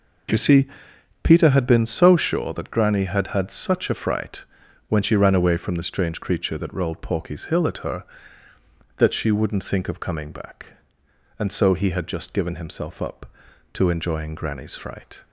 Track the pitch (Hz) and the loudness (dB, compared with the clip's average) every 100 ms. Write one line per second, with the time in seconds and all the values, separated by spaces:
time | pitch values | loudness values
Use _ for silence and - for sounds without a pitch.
0 | _ _ - 110 - 139 131 - - - | _ _ -2 2 6 6 4 -8 -20 -20
1 | _ _ - 165 160 135 123 117 113 - | _ _ 4 6 6 4 4 2 2 4
2 | 180 180 - 71 69 82 - 113 107 101 | 6 6 2 -4 -4 -6 -4 0 0 0
3 | 95 98 95 101 92 - - 185 - - | 0 -2 -2 -2 -2 -6 -4 -4 -2 -4
4 | - 52 50 - - _ _ _ _ 107 | -2 -4 -6 -14 -18 _ _ _ _ 0
5 | - 104 98 95 87 85 - 87 - - | 2 4 6 4 2 0 -2 -4 -4 -2
6 | 85 82 - 85 - 80 82 92 85 82 | -4 -4 -4 -4 -2 -6 -6 -4 -4 -6
7 | - 82 - 76 - 170 147 - 80 87 | -4 -4 -4 -10 -4 -2 -2 -4 -6 -8
8 | - - - - - _ _ _ _ - | -10 -20 -20 -20 -20 _ _ _ _ 0
9 | 117 - 113 107 107 101 - 95 92 90 | 2 2 0 0 0 -2 -2 -4 -4 -6
10 | - 80 76 - - - - _ _ _ | -6 -6 -6 -10 -14 -16 -20 _ _ _
11 | _ _ _ _ 101 - 98 87 95 87 | _ _ _ _ -4 2 2 4 0 0
12 | 80 85 - 101 87 82 80 - 80 - | -4 -8 -4 -4 -4 -6 -10 -8 -10 -6
13 | 71 - - _ - _ _ - 90 85 | -8 -8 -20 _ -20 _ _ -2 0 0
14 | 85 80 78 78 80 71 73 - - - | -2 -4 -4 -6 -6 -8 -10 -10 -10 -14
15 | - - _ | -16 -20 _